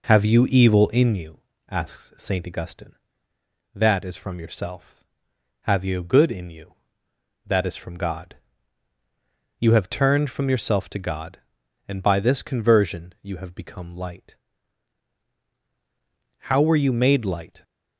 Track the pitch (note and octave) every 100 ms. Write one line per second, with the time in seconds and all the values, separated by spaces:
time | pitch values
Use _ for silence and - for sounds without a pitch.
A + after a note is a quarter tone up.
0 | - G#2+ G#2 A#2 B2+ C3 A#2+ G#2 G#2+ B2
1 | B2 G2+ D#2+ - _ _ _ F#2 D#2+ -
2 | - - - F#2+ F2 E2+ D#2+ - - _
3 | _ _ _ _ _ _ _ G2 A2 G2
4 | F#2 - G2 F2+ E2 - F2 F2+ _ _
5 | _ _ _ _ _ _ - G2 F#2+ F#2
6 | F2 C3+ D#3+ G2 F2 D#2+ D#2 _ _ _
7 | _ _ _ _ - F#2+ F#2 - - F2
8 | F2+ D#2+ D#2+ - _ _ _ _ _ _
9 | _ _ _ _ _ _ A#2 A2 - -
10 | C#3 C#3+ D3 - C#3 B2+ - G2+ - G2+
11 | F2+ D#2 E2 - _ _ _ _ - G2
12 | G2+ G2 G#2 C#3 - B2 A2 A2 G2+ F2
13 | F2 _ G2 F#2 F#2 F2+ F2 - F2 F2
14 | F2+ F2+ _ _ _ _ _ _ _ _
15 | _ _ _ _ _ _ _ _ _ _
16 | _ _ _ _ - C3+ D#3 D#3 C#3 A#2+
17 | B2+ C#3 G#2 E2+ E2 - _ _ _